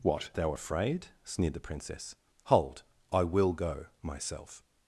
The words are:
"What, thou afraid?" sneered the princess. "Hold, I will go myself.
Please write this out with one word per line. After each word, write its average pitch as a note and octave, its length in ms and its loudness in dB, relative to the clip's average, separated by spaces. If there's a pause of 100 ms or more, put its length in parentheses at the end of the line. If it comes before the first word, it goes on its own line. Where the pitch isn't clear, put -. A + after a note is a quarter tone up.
"What, D2+ 340 0
thou D#2+ 180 0
afraid?" G#2 560 -2 (160)
sneered D#2+ 300 0
the D#2+ 60 -8
princess. - 560 -10 (300)
"Hold, E2+ 380 4 (280)
I F#2 120 4
will F2+ 300 4
go D#2+ 340 -4 (140)
myself. D2 640 -10 (240)